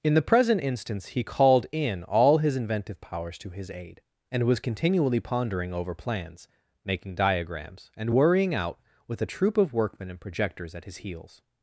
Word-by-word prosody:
In 155 0 +3
the 160 - +6
present 230 - +4
instance 115 -7 -5
he 125 - -3
called 130 0 +5
in 135 - -3
all 130 - +5
his 150 -3 +1
inventive 110 -5 -4
powers 85 -1 -9
to 100 - -13
his 95 +1 -11
aid, 90 -2 -13 0.3
and 125 -2 0
was 125 -2 +3
continually 135 - +1
pondering 100 -8 -3
over 90 0 -5
plans, 85 -4 -7 0.4
making 95 0 -5
diagrams, 90 -2 -2
and 115 +2 -2
worrying 175 +6 +4
out 85 0 -4 0.3
with 115 - -7
a - - -1
troop 205 +3 -1
of 195 -10 +3
workmen 105 -4 -3
and 90 0 -13
projectors 95 -3 -5
at 85 - -13
his 95 -1 -13
heels. 90 -5 -13
110 Hz, 180 wpm, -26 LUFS, 90-135 Hz, 0.4 s, the